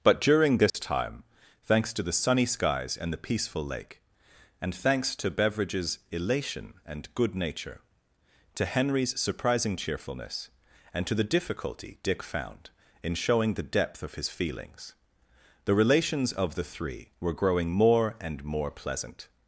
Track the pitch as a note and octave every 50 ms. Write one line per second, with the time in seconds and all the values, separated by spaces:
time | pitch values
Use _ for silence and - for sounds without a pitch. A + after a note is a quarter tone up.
0 | _ A2 F#2+ - - C#3 D3+ D#3 D#3 D3 B2+ G2+ G#2+ G2 - - - - D2+ C2
1 | A#1+ A1 A1 A#1 - _ _ _ - - _ _ _ - A2 A2 A2 - - -
2 | F2+ F2 E2+ - - C#3 B2+ B2+ B2 - - - F#2 D#2+ C#2+ C2 B1+ C2 - -
3 | E2+ E2+ D#2+ - - - A#2+ G#2+ - - - D#2+ D2+ C#2+ C2 A1+ - _ - _
4 | _ _ _ _ _ _ - - - _ _ _ F2 F#2 F2+ - - C3 C3+ C3
5 | C3 - - - - G2 - - G#2 G#2+ G#2 G#2+ G2+ F#2 - F#2+ F2 D#2+ - -
6 | _ _ - E2+ F2 G2+ B2+ C#3+ C#3 - - - G#1+ G#1 - - _ - D2+ D2
7 | D2 - _ - A#2+ G#2+ - F#2 F2+ D#2 C#2 - - C#2 A#1 - _ _ _ _
8 | _ _ _ _ _ _ _ _ _ _ _ - G2+ F#2 - B2+ C3 C#3 C3+ C3+
9 | C3 B2 - - - - F#2+ - - B2 B2 A#2 - A2 F#2+ - - - D2+ C#2
10 | - - C2+ B1+ A#1 G#1 - - - - _ _ _ _ - - _ - - F2
11 | F#2 - A2+ G#2 G#2+ G#2+ - E3+ - - - - - C#2+ - - - A2 F#2+ _
12 | - G2 F2+ - - - - D#2+ C2 G1+ G#1 - - - _ _ _ _ _ _
13 | - E2+ E2+ - - - A#2+ A2+ A2 A2 F#2+ G2 D#2+ D2 - G#2 F2 - - -
14 | F2+ D#2 - - D2 - - - F2+ D#2+ B1+ G#1+ G1+ G1+ G1+ - - - - _
15 | _ _ _ _ _ _ _ _ _ _ _ _ _ - G2+ G2+ A2 A#2 C#3 D#3+
16 | D#3 - D#3+ C#3+ B2+ A#2+ - G2 F#2+ E2+ D#2 F2+ E2 - - - E2 C#2+ B1 -
17 | - _ _ _ F2 F2 E2 - G2+ F#2+ F2+ F2+ E2+ E2+ F2 G2 A2 A2+ A#2 A#2
18 | A2+ G#2+ G#2 - F#2+ E2 D2+ C#2 C#2 D2 D2+ D2+ D2+ C#2+ - - - C#2 C2 -
19 | - A#1 - - - _ _ _ _